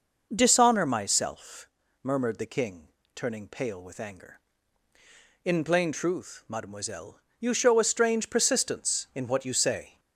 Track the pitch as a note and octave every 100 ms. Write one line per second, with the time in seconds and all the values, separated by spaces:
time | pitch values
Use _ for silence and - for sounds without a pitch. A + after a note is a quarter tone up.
0 | _ _ _ G#3 B3 - A#3+ A3 D#3 A#2
1 | G2+ - E2 C#2 - - - _ _ _
2 | B2+ C#3 A#2+ G2+ A2 - A2+ F2 D2+ _
3 | _ - B2+ A2 G2 - B2+ F#2 F2+ F2
4 | G#2+ F2+ - - _ _ _ _ _ _
5 | - - _ _ F#3 F3 D3+ F3 E3+ C3+
6 | E3+ F3 - - - A2 G2+ G#2 G2+ F2+
7 | E2 - _ _ A#3 A#3 B3 A3+ A3 -
8 | A3+ A3+ - A#3 - A#3+ - A#2+ - -
9 | - C3 B2 C3 B2+ A#2+ C#3 G2 - _
10 | _